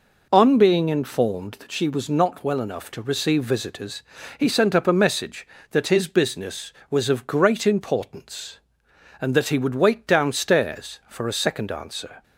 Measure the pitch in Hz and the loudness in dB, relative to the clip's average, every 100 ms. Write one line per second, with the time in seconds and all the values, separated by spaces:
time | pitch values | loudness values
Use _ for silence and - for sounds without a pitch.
0 | _ _ _ 190 240 262 196 175 160 151 | _ _ _ 6 6 6 6 4 0 -2
1 | 131 - 113 92 98 - - - 160 139 | -2 0 0 -2 -10 -16 -12 -4 -2 -2
2 | 123 147 180 - 139 139 107 90 - - | -2 0 0 0 -4 -4 -4 -8 -12 -10
3 | 113 135 - 156 120 123 98 - 101 - | -6 -2 0 0 0 -2 -2 -10 -12 -12
4 | _ - - - 285 - 214 175 180 180 | _ -20 -20 -2 0 2 2 2 2 2
5 | 202 - 73 - - - - 151 - 190 | 2 0 -8 -14 -20 -20 -2 -2 2 0
6 | 180 180 139 - 95 - - - _ 143 | 2 0 0 -4 -10 -12 -16 -20 _ -2
7 | 123 127 - 143 196 220 208 202 - 117 | 0 -2 0 2 2 4 0 0 -2 -4
8 | 95 135 - - - - _ _ _ _ | -4 -16 -16 -16 -16 -20 _ _ _ _
9 | - - 131 131 139 143 131 127 190 226 | -20 -8 0 0 2 -2 -2 2 2 2
10 | - 165 143 - - 170 92 73 - - | 0 2 2 -4 2 2 2 -8 -16 -20
11 | _ - 117 - - - 104 78 82 - | _ -8 -6 -2 -4 -4 -8 -8 -10 -12
12 | - - _ | -14 -20 _